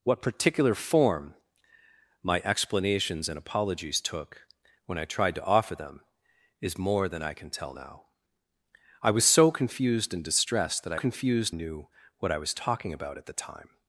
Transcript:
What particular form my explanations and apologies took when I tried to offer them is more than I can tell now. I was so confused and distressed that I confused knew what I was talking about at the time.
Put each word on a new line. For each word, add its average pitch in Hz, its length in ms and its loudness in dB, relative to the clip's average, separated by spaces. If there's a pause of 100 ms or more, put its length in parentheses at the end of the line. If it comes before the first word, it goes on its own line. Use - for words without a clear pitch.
What 127 180 2
particular 135 520 2
form 90 640 2 (880)
my 87 200 2
explanations 95 840 0
and 78 80 -8
apologies 85 640 -4
took - 460 -10 (380)
when 87 120 -6
I 80 80 -4
tried 92 300 0
to - 80 -8
offer 101 320 2
them 73 260 -14 (580)
is - 180 -4
more 95 300 0
than 82 140 -6
I 76 120 -6
can 76 160 -14
tell 71 240 -10
now. 67 340 -16 (1000)
I 113 80 4
was 113 140 4
so 160 260 8
confused 120 600 0
and 87 100 -4
distressed 82 600 -2
that 82 100 -6
I 82 60 -4
confused 117 600 0
knew 80 380 -8 (300)
what 92 120 -2
I 78 80 -2
was 76 160 -6
talking - 380 -4
about 69 240 -10
at 69 100 -16
the 73 60 -14
time. - 360 -12 (200)